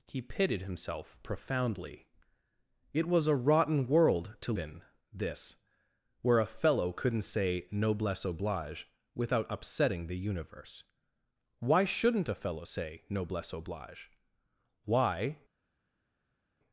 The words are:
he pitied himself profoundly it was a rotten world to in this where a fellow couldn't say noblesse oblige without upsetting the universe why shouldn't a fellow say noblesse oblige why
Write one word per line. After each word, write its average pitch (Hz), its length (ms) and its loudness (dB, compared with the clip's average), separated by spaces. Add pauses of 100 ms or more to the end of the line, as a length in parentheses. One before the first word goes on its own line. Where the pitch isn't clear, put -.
he 135 140 -6
pitied 131 400 0
himself 87 600 -6
profoundly 107 840 -4 (880)
it 165 140 0
was 170 200 4
a 151 80 4
rotten 143 520 4
world 123 540 4
to 120 160 -2
in 82 260 -6 (280)
this 92 460 -6 (640)
where 120 180 4
a 110 60 2
fellow 107 460 2
couldn't 117 300 0
say 92 500 0
noblesse 104 540 0
oblige 87 600 -4 (280)
without 120 340 0
upsetting 101 580 0
the 90 100 -4
universe 92 680 -6 (760)
why 156 260 4
shouldn't 226 440 0
a 101 60 -2
fellow 82 300 -6
say 80 460 -6
noblesse 90 440 -4
oblige 82 580 -10 (760)
why 110 540 0 (1300)